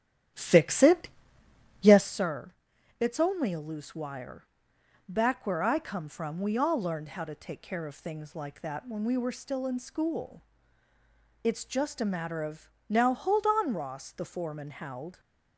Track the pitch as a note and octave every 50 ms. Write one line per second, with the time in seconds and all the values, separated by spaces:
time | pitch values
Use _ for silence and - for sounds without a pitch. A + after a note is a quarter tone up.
0 | _ _ _ _ _ _ _ - - - - E3 - - - - C4 D4+ F4+ -
1 | - - - - - - - - - - - - - - - - - G3+ G3+ G3
2 | - - - - F#3+ E3+ D3 B2+ - F#3 - _ _ _ _ _ _ _ _ _
3 | A#3 A#3+ A#3+ - D#4+ F#4 G4 F#4 C#4+ G3+ E3+ D#3 D3 D#3 D#3+ D3+ D3 - - D#3+
4 | D3+ C#3+ C#3 C3 B2 C3+ - - _ _ _ _ _ _ _ _ _ _ _ _
5 | _ - F3+ G#3+ A3+ B3 C4 - - G#3+ F3+ D#3+ F3+ A3 C#4 D#4+ D#4+ - G3+ F3+
6 | D#3 D3 - - E3 D3+ D#3 F3 G3 G#3 G#3+ A#3 C#4 E4 E4+ B3+ F#3+ E3+ E3 D3+
7 | D3+ D3 - - D#3+ D#3+ D3+ - - - D3 - - - G3 E3+ D#3+ D3 C#3 -
8 | - F3 D#3 D#3 D3+ D3 - D#3+ D3 C#3+ - - - D#3+ D3 - - B3+ A3 G#3
9 | G#3+ A#3 B3+ B3+ A#3 B3+ B3 - - - C#4 C4 B3+ C4 B3+ B3 - - _ -
10 | D#4 E4 D#4 F#3+ - - - E3 _ _ _ _ _ _ _ _ _ _ _ _
11 | _ _ _ _ _ _ _ _ - A3+ G#3+ - - - - B3+ D4 D4 - -
12 | A#3 G3+ F#3+ E3+ E3 E3 E3 D#3+ D#3 D3+ D#3 D#3+ - - _ _ _ _ G#3 A3+
13 | A#3+ B3+ B3 - - F4+ G4+ G#4+ G4+ G#4+ G#4+ A4 G4+ D4+ G#3+ E3+ C#3+ C3 C3 C3+
14 | - - - - F3 - - F3+ E3+ D#3 D3+ D3+ C#3+ D3 C#3+ - E3 C#3+ C3 B2+
15 | C#3+ F3 F3+ - _ _ _ _ _ _ _